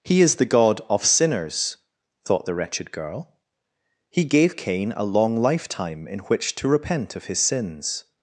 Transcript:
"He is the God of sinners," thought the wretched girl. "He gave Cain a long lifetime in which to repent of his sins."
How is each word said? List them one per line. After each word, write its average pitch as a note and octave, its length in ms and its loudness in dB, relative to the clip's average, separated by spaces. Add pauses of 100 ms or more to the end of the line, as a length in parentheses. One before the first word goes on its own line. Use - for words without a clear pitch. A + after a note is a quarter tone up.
"He F3+ 180 4
is E3 160 4
the C3 80 4
God A2+ 360 4 (100)
of G#2 160 0
sinners," A2 680 0 (480)
thought - 220 0
the F2+ 100 -2
wretched E2+ 380 -6
girl. E2 400 -10 (760)
"He F3 140 0
gave D3+ 320 4
Cain G2 400 -4
a G#2 80 -2
long G#2+ 320 2
lifetime G#2 720 -2
in G2 120 -8
which - 360 -2
to - 140 -2
repent D3 480 -2
of - 80 -12
his F#2+ 160 -4
sins." F2 640 -4 (180)